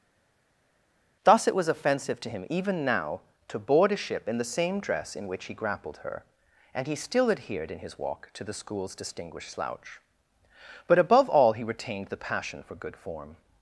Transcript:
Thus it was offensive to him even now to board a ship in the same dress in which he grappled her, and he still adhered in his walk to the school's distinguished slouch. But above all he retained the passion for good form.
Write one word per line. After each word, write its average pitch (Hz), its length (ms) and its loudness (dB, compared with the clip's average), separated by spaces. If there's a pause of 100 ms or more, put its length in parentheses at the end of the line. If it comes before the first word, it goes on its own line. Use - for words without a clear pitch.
(1200)
Thus 220 220 8
it - 80 2
was 170 140 2
offensive 139 520 0
to - 80 -8
him 95 220 -6
even 185 360 -2
now 90 360 0 (260)
to 117 120 -6
board 156 320 4
a 202 40 0
ship - 320 -6
in 117 100 -2
the 120 60 -2
same 175 360 -2
dress 85 360 -4
in 101 120 -10
which 92 180 -8
he 104 80 -12
grappled 101 440 -6
her, - 260 -10 (500)
and 131 120 -4
he 151 100 -4
still 247 360 0
adhered 95 400 -6
in 85 80 -10
his 85 180 -12
walk 71 360 -8
to - 100 -12
the 104 100 -8
school's 98 420 -8
distinguished - 540 -12
slouch. - 500 -10 (840)
But 175 120 8
above 233 300 8
all 123 260 8
he 113 100 -6
retained 107 440 -6
the 101 100 -8
passion - 440 -6
for - 140 -14
good 90 200 -10
form. 78 400 -12 (260)